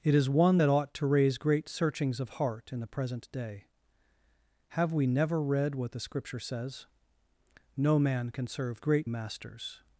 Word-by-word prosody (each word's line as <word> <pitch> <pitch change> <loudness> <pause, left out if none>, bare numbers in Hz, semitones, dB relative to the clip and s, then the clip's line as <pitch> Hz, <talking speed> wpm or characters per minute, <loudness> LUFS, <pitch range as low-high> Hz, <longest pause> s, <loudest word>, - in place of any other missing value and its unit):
It 150 -3 +5
is 145 -2 +5
one 170 +7 +6
that 160 -5 +6
ought 140 0 +2
to 150 - -2
raise 135 -2 +4
great 150 +2 +1
searchings 145 -5 -1
of 130 -5 -5
heart 115 -5 -4
in 125 - -5
the 115 - -6
present 125 0 -6
day. 110 -6 -8 1.1
Have 170 0 0
we 145 -5 +2
never 155 +5 +2
read 140 0 0
what 125 -3 -4
the 125 - -9
Scripture 130 +1 -7
says?" 125 +3 -8 0.9
No 150 +2 +4
man 130 -4 +1
can 125 +1 -5
serve 120 -3 -6
great 150 -4 +1
masters." 115 0 -8
135 Hz, 175 wpm, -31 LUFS, 120-150 Hz, 1.1 s, one